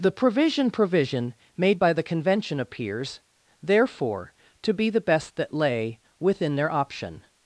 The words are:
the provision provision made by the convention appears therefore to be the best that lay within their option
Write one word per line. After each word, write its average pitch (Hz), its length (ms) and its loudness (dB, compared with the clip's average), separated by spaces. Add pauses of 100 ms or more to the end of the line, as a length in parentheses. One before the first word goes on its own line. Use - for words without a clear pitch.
the 185 100 2
provision 262 600 2
provision 143 640 0 (200)
made 190 240 2
by 175 140 4
the 160 120 -2
convention 165 580 -2
appears 120 600 -6 (440)
therefore 151 720 0 (260)
to 220 100 0
be 220 200 0
the 214 100 0
best - 360 0
that 156 180 -6
lay 117 440 -2 (200)
within 170 360 0
their 147 140 0
option 135 560 -6 (200)